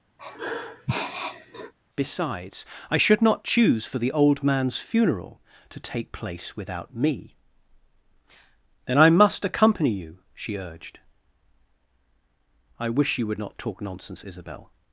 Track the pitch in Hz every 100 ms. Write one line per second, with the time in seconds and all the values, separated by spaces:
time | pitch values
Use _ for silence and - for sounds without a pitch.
0 | _ _ - - - - - - - -
1 | - - - - - - - _ _ -
2 | 135 - 156 95 92 - - - - -
3 | - 214 226 - - - 220 113 - 120
4 | 120 156 147 143 143 135 131 - - 226
5 | 214 101 - - _ - _ 139 - 120
6 | 113 - 101 90 - - 95 90 87 117
7 | 151 107 - _ _ _ _ - _ _
8 | _ _ _ - _ _ _ _ - 131
9 | 160 165 202 - 190 - 220 208 143 101
10 | 80 85 _ - - 101 90 82 - -
11 | _ _ _ _ _ _ _ _ _ _
12 | _ _ _ _ _ _ _ _ 117 120
13 | 143 - 107 101 104 - 117 95 101 92
14 | - 90 101 90 85 76 92 _ _